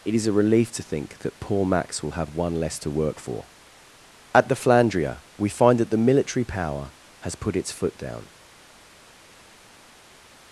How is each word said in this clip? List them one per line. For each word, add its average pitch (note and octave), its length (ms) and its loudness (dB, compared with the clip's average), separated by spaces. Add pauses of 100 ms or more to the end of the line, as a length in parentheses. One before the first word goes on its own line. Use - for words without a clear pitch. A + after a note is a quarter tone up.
It G#2+ 120 -2
is A2 100 0
a A2 80 2
relief A2 400 4
to - 100 -8
think - 360 -8
that - 200 -8
poor G2 240 0
Max F#2 380 0
will D2+ 100 -6
have D#2+ 180 -6
one E2+ 260 -2
less D#2+ 240 -4
to D#2 120 -6
work D2+ 300 -2
for. A1+ 320 -10 (840)
At B2+ 160 6
the C3 60 2
"Flandria" G2 680 2 (160)
we G2+ 100 0
find A#2+ 320 4
that A2 100 0
the A2 140 2
Military B2+ 400 2
Power C#2+ 480 -6 (300)
has F2 120 -8
put G2 220 -4
its F2 160 -4
foot - 240 -4
down. A1+ 340 -12 (2250)